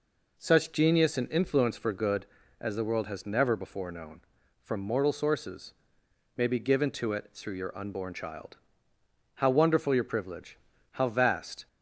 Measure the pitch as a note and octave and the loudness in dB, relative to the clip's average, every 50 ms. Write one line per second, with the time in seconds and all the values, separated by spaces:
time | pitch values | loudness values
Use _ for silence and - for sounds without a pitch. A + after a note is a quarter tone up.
0 | _ _ _ _ _ _ _ _ - - E3 D#3+ - - - - D#3 D#3+ E3 E3 | _ _ _ _ _ _ _ _ 2 4 4 4 4 2 0 4 4 6 6 6
1 | D#3+ D3+ - C3+ A#2+ - - E3 F#3 - - C#3 B2 A#2 - - - A2+ G2+ G2 | 4 4 2 -2 -4 0 0 0 0 2 2 2 2 2 0 -2 -4 -4 -2 0
2 | A2 G#2 G2+ G2 F2+ _ _ _ _ _ _ _ - A2+ G2+ G#2+ A2+ G#2+ A2+ A2+ | 0 0 0 0 -4 _ _ _ _ _ _ _ -8 -6 -4 -4 -2 -2 -2 -2
3 | G#2 G#2 G#2 F#2 - G#2 G2+ A#2+ C#3 B2 A2+ F#2 F#2+ - - G2 F#2 F2+ F2 E2+ | -2 -4 -8 -8 -6 -2 0 2 2 2 2 -2 -2 -10 -8 -8 -6 -6 -8 -10
4 | D#2+ D#2 D#2+ E2+ _ _ _ _ _ _ _ _ _ - A2+ G2+ G2 G2+ A#2 C3+ | -12 -12 -14 -18 _ _ _ _ _ _ _ _ _ -6 -6 -4 -2 -2 0 2
5 | C#3 D3 C#3 - D3 D3+ D3+ - - F#2+ F2+ - - - _ _ _ _ _ _ | 2 2 0 0 0 0 -2 -2 -4 -12 -12 -12 -16 -18 _ _ _ _ _ _
6 | _ _ _ _ _ _ _ - A#2+ A#2+ B2 A#2 G#2 C3+ C3+ C3 C#3+ C#3 - - | _ _ _ _ _ _ _ -2 0 0 0 -2 2 2 2 2 2 -2 -2 -4
7 | B2 A2 G#2 G#2 - - _ - - G#2+ G2 F#2 F#2 F#2+ - G2+ G2 G2+ F#2+ G2 | -4 -2 -2 -4 -6 -10 _ -12 -10 -8 -6 -6 -6 -8 -8 -8 -10 -6 -6 -6
8 | F#2 F#2 F2 - - D#2+ D#2 D2+ - - - _ _ _ _ _ _ _ _ _ | -6 -6 -8 -8 -10 -8 -10 -10 -12 -14 -20 _ _ _ _ _ _ _ _ _
9 | _ _ _ _ _ _ _ - C#3 C3 B2+ C#3+ D#3+ E3 D#3 D#3 - D3+ C3+ B2+ | _ _ _ _ _ _ _ 2 2 4 6 6 4 4 4 2 2 2 2 2
10 | A#2 - - A2 F2+ F#2 F2 D#2+ E2 - - _ _ _ _ _ _ _ _ - | 2 0 -2 -4 -2 -4 -10 -10 -12 -16 -20 _ _ _ _ _ _ _ _ -2
11 | C3+ B2 G#2+ B2 B2+ A#2+ F#2+ D#2+ - - - - - _ _ _ | -2 0 2 2 4 4 2 0 -6 -12 -14 -16 -18 _ _ _